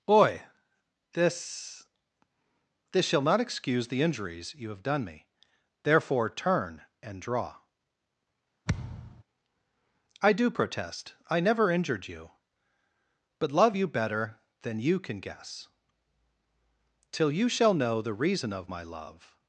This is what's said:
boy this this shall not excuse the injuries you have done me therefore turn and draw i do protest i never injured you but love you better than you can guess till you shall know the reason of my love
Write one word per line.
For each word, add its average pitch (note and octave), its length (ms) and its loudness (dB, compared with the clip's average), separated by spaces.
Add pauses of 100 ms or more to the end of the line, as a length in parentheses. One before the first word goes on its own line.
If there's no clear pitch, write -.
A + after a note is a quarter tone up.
boy E3+ 360 6 (720)
this - 760 -2 (1040)
this F3 140 2
shall D3+ 160 2
not E3 180 4
excuse B2 480 -2
the C3 140 -2
injuries G2 540 -4
you A#2+ 140 -10
have G2 140 -12
done C#3 220 -2
me D#2+ 220 -16 (560)
therefore D3 460 4
turn G#2 540 -2 (200)
and G2 180 -10
draw G#2 360 -4 (2750)
i G#3 120 6
do A#3+ 180 2
protest - 640 -4 (140)
i E3+ 100 2
never G#3+ 320 2
injured D#3 380 -2
you E2 220 -14 (1080)
but C#3 140 -2
love G3 240 6
you F#3+ 120 2
better A2 540 -2 (220)
than A2 180 -6
you E3+ 180 2
can G#2+ 220 -8
guess - 480 -14 (1400)
till D3+ 200 0
you A3 200 0
shall G#3+ 240 4
know A#2 260 0
the G#2+ 140 -6
reason C3+ 360 -2
of F#2 200 -8
my F2 160 -10
love E2 520 -16 (120)